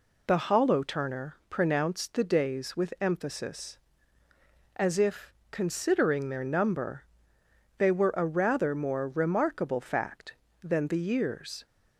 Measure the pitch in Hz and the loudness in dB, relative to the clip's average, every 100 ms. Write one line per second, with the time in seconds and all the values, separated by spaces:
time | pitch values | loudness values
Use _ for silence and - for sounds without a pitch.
0 | _ _ - 180 - 208 269 151 139 156 | _ _ 0 0 4 4 4 2 0 -4
1 | 139 127 139 - _ - 170 147 156 185 | -4 -6 -8 -14 _ 0 2 2 0 -2
2 | - - 185 165 135 131 131 - 180 - | -4 -4 2 2 2 -4 -6 -4 -4 -2
3 | 196 175 147 - 120 - - - _ _ | -2 -2 -4 -8 -10 -10 -16 -18 _ _
4 | _ _ _ _ _ _ _ - 190 170 | _ _ _ _ _ _ _ -2 0 2
5 | 208 - - _ _ - 180 - - 359 | 2 0 -20 _ _ -4 -4 -2 0 2
6 | 202 143 135 131 131 160 214 160 117 135 | 2 2 -2 -4 -2 0 2 0 -4 -8
7 | _ _ _ _ _ _ _ _ 190 185 | _ _ _ _ _ _ _ _ 2 4
8 | 196 - 165 160 196 269 151 147 143 135 | 2 2 0 2 2 2 0 0 -2 -2
9 | 135 147 165 196 311 - 151 123 - 131 | -2 0 2 2 0 -2 -2 -2 0 -2
10 | - - - - _ _ 165 165 147 170 | -2 -10 -20 -20 _ _ -2 0 0 -2
11 | 175 254 165 - - - - _ _ | 0 0 0 -4 -12 -16 -18 _ _